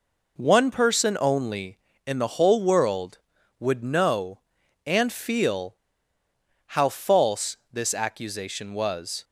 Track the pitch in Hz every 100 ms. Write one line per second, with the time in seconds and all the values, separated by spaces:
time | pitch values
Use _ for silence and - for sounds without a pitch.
0 | _ _ _ - 127 214 262 - 233 220
1 | 214 202 139 139 120 104 95 - _ _
2 | - 135 117 - 175 226 185 185 120 95
3 | 90 - _ _ _ _ 123 127 120 156
4 | 185 110 92 95 _ _ _ _ - 196
5 | 240 - - 233 156 98 92 _ _ _
6 | _ _ _ _ _ _ _ - 139 -
7 | - 190 123 104 - - _ 120 113 104
8 | 110 - 110 101 95 - 101 101 107 87
9 | 87 - -